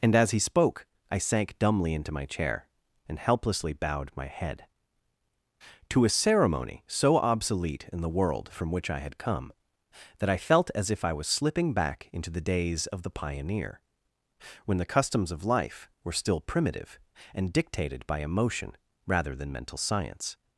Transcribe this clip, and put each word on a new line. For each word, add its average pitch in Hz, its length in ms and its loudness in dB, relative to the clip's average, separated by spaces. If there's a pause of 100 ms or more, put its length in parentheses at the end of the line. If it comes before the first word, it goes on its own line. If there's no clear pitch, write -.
And 113 140 6
as 113 160 6
he - 80 2
spoke - 480 2 (220)
I - 80 0
sank 107 420 0
dumbly 101 340 4
into 76 180 -2
my 69 140 -4
chair 69 420 -4 (400)
and - 120 -6
helplessly 110 540 0
bowed 73 420 -4
my 67 120 -8
head - 380 -8 (1200)
to 123 160 6
a 107 40 4
ceremony 104 800 2
so 151 300 4
obsolete 95 760 0
in 87 100 -4
the 82 140 -2
world 80 340 2
from 80 220 -4
which 87 180 -2
I 76 100 -2
had 69 200 -10
come 95 320 -2 (680)
that 98 100 0
I 95 80 4
felt 165 360 4
as 98 160 0
if 107 140 0
I 85 100 0
was 76 140 -4
slipping 151 460 0
back 78 400 -2
into 85 180 -6
the 85 100 -2
days 87 480 0
of 92 160 -8
the 92 80 -6
pioneer, 73 680 -6 (880)
when 98 100 2
the 87 80 2
customs 104 480 0
of 85 140 -6
life 107 420 -2 (160)
were 87 80 -4
still 90 280 0
primitive - 580 -4 (360)
and 92 180 -2
dictated 71 540 -2
by 76 120 -2
emotion 92 540 -2 (340)
rather 78 280 -2
than 69 160 -6
mental 64 280 -10
science. - 580 -4 (220)